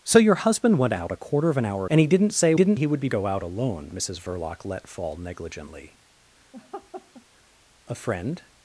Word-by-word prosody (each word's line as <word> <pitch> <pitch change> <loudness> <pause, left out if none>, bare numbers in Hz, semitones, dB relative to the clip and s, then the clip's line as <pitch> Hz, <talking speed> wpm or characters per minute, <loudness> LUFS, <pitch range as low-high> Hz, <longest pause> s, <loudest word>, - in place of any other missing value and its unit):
"So 230 - +8
your 215 -3 +6
husband 225 +1 +2
went 125 -1 +2
out 85 -1 -6
a 95 - -6
quarter 145 - -1
of 155 - -1
an 125 - 0
hour! 100 -2 -4
And 155 - +6
he 155 - +5
didn't 195 +5 +3
say 170 -6 +4
didn't 190 +5 +4
he 155 - -1
would 150 -1 -1
be 135 - -2
go 100 0 -2
out 95 -1 -4
alone," 90 - -6
Missus 95 -1 -5
Verloc 90 -2 -9
let - - -9
fall - - -9
negligently. 90 0 -14 1.9
"A - - -8
friend?" - - -6
130 Hz, 195 wpm, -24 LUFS, -, 1.9 s, So